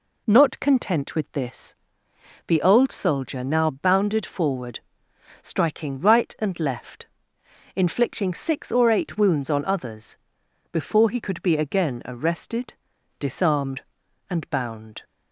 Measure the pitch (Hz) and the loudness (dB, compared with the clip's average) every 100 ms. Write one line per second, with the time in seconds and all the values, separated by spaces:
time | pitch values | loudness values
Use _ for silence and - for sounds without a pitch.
0 | _ _ - 214 285 - - 262 - 165 | _ _ 4 6 6 2 2 2 2 -2
1 | 139 165 151 143 123 - - _ _ _ | 0 -4 -4 -4 -6 -8 -20 _ _ _
2 | _ _ - - - 165 185 220 262 - | _ _ -20 -20 0 2 6 6 4 0
3 | 180 139 135 131 127 160 160 135 185 190 | 0 0 -2 -4 0 2 0 0 2 2
4 | 202 214 - - 156 131 123 120 _ _ | 2 -2 -4 -2 -2 0 -6 -10 _ _
5 | _ _ _ - - - 165 - 147 135 | _ _ _ -20 -6 0 -2 -2 -6 -2
6 | 185 233 - - 202 175 151 120 - - | 2 2 2 -4 -4 -2 -2 -4 -10 -20
7 | - _ _ _ _ _ _ - 180 - | -20 _ _ _ _ _ _ -2 0 2
8 | 233 - 190 - - 302 - 254 233 220 | -2 0 -4 -4 -4 -4 -2 2 2 2
9 | - - 208 151 139 143 143 196 120 110 | -2 2 2 2 0 -2 0 -4 -4 -10
10 | - - _ _ _ _ _ 165 - 214 | -16 -20 _ _ _ _ _ -6 0 2
11 | 226 233 - 170 190 156 151 190 165 120 | 2 0 -4 -2 0 0 0 0 -2 -4
12 | - 123 156 170 - 233 247 _ _ _ | -8 -2 -2 -2 -4 -4 -4 _ _ _
13 | _ _ 139 - 175 147 135 135 _ _ | _ _ -6 0 2 2 -2 -8 _ _
14 | _ _ _ 175 - 139 120 113 110 110 | _ _ _ -6 -2 -4 -4 -8 -14 -18
15 | _ _ _ | _ _ _